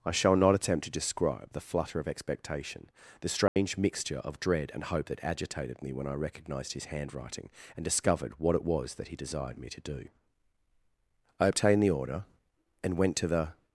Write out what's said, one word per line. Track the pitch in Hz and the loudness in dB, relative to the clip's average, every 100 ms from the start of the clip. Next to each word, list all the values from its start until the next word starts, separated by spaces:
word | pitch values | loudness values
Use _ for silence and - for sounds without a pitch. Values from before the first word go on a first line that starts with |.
I | 85 | -2
shall | 87 98 | 4 6
not | 95 95 | 8 8
attempt | 98 - 82 | 6 2 0
to | - | 0
describe | 78 - - 85 55 - | -4 -4 0 0 0 -8
the | 71 | -10
flutter | - 87 78 85 | -2 -2 0 -2
of | 78 | -4
expectation, | 73 - 73 - 73 71 - - _ - - | -6 -6 -6 -4 -6 -6 -12 -16 _ -20 -6
the | - | -4
strange | - 101 98 98 - | 2 2 4 0 2
mixture | 98 - - 67 | 0 0 -6 -6
of | - 73 | -6 -2
dread | 92 82 69 | 2 2 0
and | - | -6
hope | - 82 - | -2 -2 -2
that | - | -4
agitated | 78 85 - - 64 62 | -4 -4 -6 -6 -6 -6
me | 67 | -8
when | 65 69 | -4 -4
I | |
recognized | 69 76 - 80 69 65 | -4 -4 -6 -8 -6 -6
his | 69 - | -10 -8
handwriting, | 76 71 69 60 - - - - | -6 -6 -8 -10 -12 -14 -18 -16
and | - | -8
discovered | 82 - - 85 64 - | -2 2 4 2 0 0
what | 80 | 2
it | 85 | 4
was | 85 80 62 | 2 0 -2
that | - - | -10 -10
he | 87 | -10
desired | 69 78 65 58 | -6 -4 -6 -8
me | 62 | -12
to | - | -12
do. | - 69 - _ _ _ _ _ _ _ _ _ _ _ _ _ | -10 -10 -12 _ _ _ _ _ _ _ _ _ _ _ _ _
I | 95 | 2
obtained | - 107 104 | 4 4 6
the | 101 | 4
order | 76 64 76 104 _ _ _ _ _ | 2 -2 -6 -8 _ _ _ _ _
and | 92 87 | -4 2
went | 92 - | 2 2
to | 85 | 0
the | 82 80 - _ | 0 0 -8 _